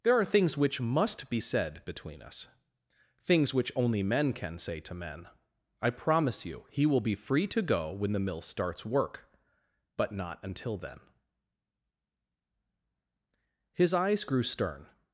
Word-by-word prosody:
"There 240 +1 +6
are 215 - +4
things 185 -6 +4
which 140 -2 +2
must 135 - +1
be 120 - 0
said 110 - -1
between - - -11
us. - - -8 0.7
Things 155 -7 +4
which 125 -2 +1
only 120 -5 +2
men 135 +8 +2
can 85 -9 -8
say 85 -2 -4
to 85 - -9
men. 85 -4 -10 0.5
I 120 - +4
promise 145 +1 +1
you - - -10
he 145 +1 +2
will 135 -5 +4
be 105 -2 0
free 135 - +1
to 225 - 0
go 85 - 0
when 100 +1 -2
the 100 -2 0
mill 85 -4 -4
starts - - -5
work - - -1 0.7
but - - -1
not 90 -4 -7
until 95 -1 -5
then." - - -12 2.7
His 180 0 +4
eyes 195 +3 +3
grew 130 -3 +1
stern 125 - -3
125 Hz, 155 wpm, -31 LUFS, 100-160 Hz, 2.7 s, There